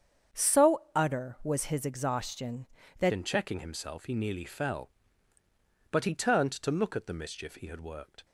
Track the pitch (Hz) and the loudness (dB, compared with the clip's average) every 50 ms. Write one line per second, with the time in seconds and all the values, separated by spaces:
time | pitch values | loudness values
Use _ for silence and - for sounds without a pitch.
0 | _ _ _ _ _ _ - - - - - 277 285 311 320 - - - _ 151 | _ _ _ _ _ _ -6 0 0 4 8 8 8 8 8 4 -4 -2 _ 2
1 | 156 151 135 123 127 127 - - - 151 143 135 - - 156 139 131 143 127 127 | 2 2 0 -2 -6 -8 -12 -8 -2 -2 -2 -2 0 -2 -2 -2 -2 -4 -4 -2
2 | 139 135 123 123 113 - - - 131 120 117 123 127 _ - - - - _ - | 0 0 0 0 -2 -6 -8 -6 -6 -6 -6 -8 -10 _ -20 -20 -20 -20 _ 0
3 | 185 180 113 92 - - - 107 - - 104 87 82 82 80 - - 73 78 82 | 2 2 2 2 -2 0 -2 -2 0 0 -6 -6 -6 -8 -10 -8 -8 -8 -10 -10
4 | - - 127 113 107 107 98 90 85 - - - 143 139 104 71 64 _ _ _ | -6 -4 -2 -2 0 -2 -2 -4 -6 -10 -6 -4 -4 -2 -2 -4 -8 _ _ _
5 | _ _ _ _ _ _ _ _ _ _ _ _ _ _ _ _ _ _ - 156 | _ _ _ _ _ _ _ _ _ _ _ _ _ _ _ _ _ _ 0 0
6 | - 190 160 - - 240 247 180 139 135 - - - 143 147 175 214 - - 117 | 0 0 -2 0 2 4 4 6 4 2 0 -2 -2 -2 0 0 0 0 -2 -6
7 | - - 90 82 78 - - - - - - - - 80 80 80 80 80 80 76 | -6 -4 -6 -6 -6 -8 -10 -10 -12 -12 -12 -12 -12 -12 -12 -10 -10 -10 -10 -12
8 | 71 _ _ - - _ | -12 _ _ -20 -20 _